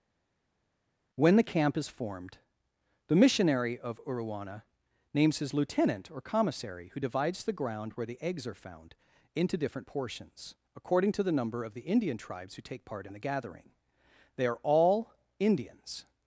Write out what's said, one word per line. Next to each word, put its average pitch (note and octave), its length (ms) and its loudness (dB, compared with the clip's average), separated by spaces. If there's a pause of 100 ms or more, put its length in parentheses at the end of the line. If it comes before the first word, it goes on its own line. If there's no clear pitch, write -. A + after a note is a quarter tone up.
(1160)
When E3+ 220 6
the A3+ 60 6
camp D#3 340 0
is D3 120 -4
formed, F#2+ 500 -10 (680)
the D3+ 60 4
missionary C#3+ 640 4
of A#2+ 280 -8
Uruana A2 560 -6 (500)
names D3+ 280 4
his C#3 120 -4
lieutenant, C#3+ 580 0
or C3 120 -12
commissary, G#2 720 -4
who C3+ 60 -8
divides C3+ 440 -2
the - 80 -2
ground A2 440 -4
where A#2+ 100 -6
the A#2 160 -10
eggs D#3 260 -6
are G#2+ 60 -6
found E2 400 -18 (420)
into F3 220 2
different C#3+ 300 -4
portions, - 680 -10 (200)
according F#3 380 2
to G#3 100 -2
the F#3 80 0
number A#2+ 320 -2
of A2 100 -10
the A#2+ 140 -12
Indian F#3+ 300 0
tribes F#2 380 -12
who - 60 -14
take - 220 -12
part G2 220 -10
in G2 80 -14
the G#2 60 -16
gathering. A#2+ 500 -6 (680)
They B2+ 100 0
are A#2+ 180 -2
all F3 500 4 (260)
Indians - 680 -2 (180)